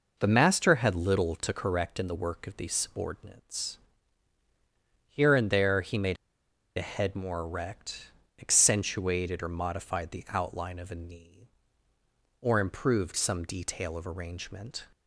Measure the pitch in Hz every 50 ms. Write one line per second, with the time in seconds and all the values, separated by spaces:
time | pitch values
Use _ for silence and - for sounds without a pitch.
0 | _ _ _ _ - 104 107 120 143 180 196 - - - 165 117 120 117 90 85
1 | 85 98 98 98 90 82 82 - - - 98 - - 98 90 87 85 - _ -
2 | 98 87 85 87 90 85 85 - - 95 - - - 85 - - - - _ 101
3 | 90 82 - - - - 95 - _ _ - - - - - - _ _ _ _
4 | _ _ _ _ _ _ _ _ _ _ _ _ _ _ _ _ _ _ _ _
5 | _ _ _ - 143 147 143 131 113 98 101 98 98 98 98 98 90 - - 107
6 | 95 95 90 - _ _ _ _ _ _ _ _ _ _ _ 95 - - - -
7 | 101 98 - 101 92 92 87 85 82 82 87 87 85 90 104 - _ - - -
8 | - - _ _ _ _ _ - - - - - - - 110 104 95 - - 104
9 | 92 92 90 90 90 87 90 85 87 85 85 85 87 87 85 90 - - 90 87
10 | 85 80 - - - - - 98 90 - - 85 87 90 90 90 90 92 90 85
11 | 85 85 87 85 82 85 - - 117 _ _ _ _ _ _ _ _ _ _ _
12 | _ _ _ _ _ _ _ _ - 123 117 104 98 92 - - - 135 120 107
13 | 92 82 - - - - 101 87 85 - 95 92 85 - - - 92 82 82 85
14 | 85 92 85 92 87 85 87 90 - - 98 98 104 127 - - - _ _ _
15 | _